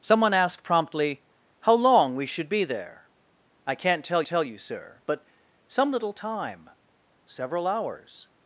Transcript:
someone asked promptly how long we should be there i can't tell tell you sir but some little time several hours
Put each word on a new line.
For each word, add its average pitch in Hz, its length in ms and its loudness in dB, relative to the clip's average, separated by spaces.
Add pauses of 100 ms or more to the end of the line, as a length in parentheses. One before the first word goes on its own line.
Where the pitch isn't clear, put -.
someone 220 320 4
asked 185 300 0
promptly 151 600 0 (380)
how 226 120 4
long 233 420 4
we 139 100 -2
should 151 240 -8
be 208 140 0
there 98 460 -8 (580)
i 135 80 -2
can't 175 300 0
tell 170 200 0
tell 165 180 0
you 113 140 -8
sir - 480 -12
but 151 200 -4 (400)
some 277 260 0
little 220 220 -4
time 131 560 -10 (560)
several 160 400 -6
hours 190 640 -6 (180)